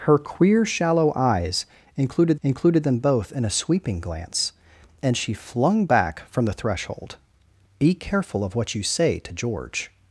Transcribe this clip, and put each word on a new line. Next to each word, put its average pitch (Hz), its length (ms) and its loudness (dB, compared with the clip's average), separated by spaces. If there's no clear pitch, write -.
Her 151 120 6
queer 202 480 2
shallow 165 500 2
eyes 95 520 0
included 151 460 2
included 156 440 2
them 127 160 2
both 127 320 0
in 123 120 -2
a 107 60 0
sweeping 135 480 -2
glance, 82 540 -6
and 127 140 2
she - 160 -4
flung 170 540 0
back 98 440 2
from 123 140 0
the 107 80 0
threshold: - 640 -6
"Be 165 140 4
careful 185 500 -4
of 95 100 -6
what 117 180 -2
you 104 120 -4
say 156 340 0
to - 140 -14
George." 85 580 -8